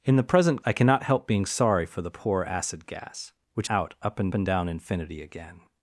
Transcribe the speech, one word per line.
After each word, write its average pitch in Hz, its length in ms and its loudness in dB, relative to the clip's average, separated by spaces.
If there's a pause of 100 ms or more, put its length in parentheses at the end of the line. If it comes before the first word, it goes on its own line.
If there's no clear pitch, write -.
In 135 120 4
the 127 80 4
present 170 400 2
I 113 80 0
cannot 127 320 4
help 135 220 0
being 101 200 0
sorry 101 400 2
for - 160 -10
the 85 100 -8
poor 95 320 -2
acid 90 420 -8
gas, - 480 -14 (200)
which 110 160 -4
out 98 320 -2
up - 180 -4
and 95 140 0
and 98 120 0
down 90 240 0
infinity 82 520 -6
again." 82 400 -16 (220)